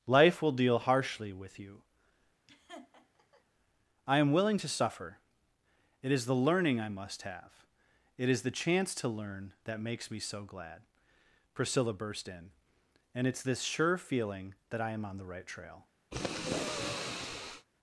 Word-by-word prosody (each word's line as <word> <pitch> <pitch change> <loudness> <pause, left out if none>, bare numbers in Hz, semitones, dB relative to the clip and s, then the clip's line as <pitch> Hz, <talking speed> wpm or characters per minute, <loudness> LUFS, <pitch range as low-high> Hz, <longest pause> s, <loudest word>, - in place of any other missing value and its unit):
Life 150 +9 +9
will 155 -1 +4
deal 125 -3 +4
harshly 130 -4 +1
with 95 +1 -15
you." 100 +1 -16 2.2
"I 135 +1 +4
am 145 -1 +6
willing 200 +5 +5
to 170 -5 -3
suffer. 115 - -2 0.8
It 130 - -3
is 135 -4 +2
the 135 - +2
learning 145 -1 +4
I 110 - -4
must 100 -1 -9
have. - - -13 0.5
It 125 - 0
is 130 -2 +3
the 125 - -1
chance 180 +7 +2
to 130 - -2
learn 100 -3 -8
that 110 -1 -6
makes 115 0 -6
me 110 - -8
so 100 0 -6
glad," 90 -4 -14 0.7
Priscilla 120 -4 +1
burst 105 +1 -7
in, 90 -1 -14 0.6
"and 125 +1 +1
it's 125 0 -3
this 125 -3 -1
sure 170 +4 +2
feeling 100 - -4
that 115 -1 -3
I 110 - -2
am 110 -1 -6
on 95 -1 -10
the 95 - -13
right 90 0 -12
trail." - - -13
115 Hz, 150 wpm, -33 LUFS, 100-135 Hz, 2.2 s, Life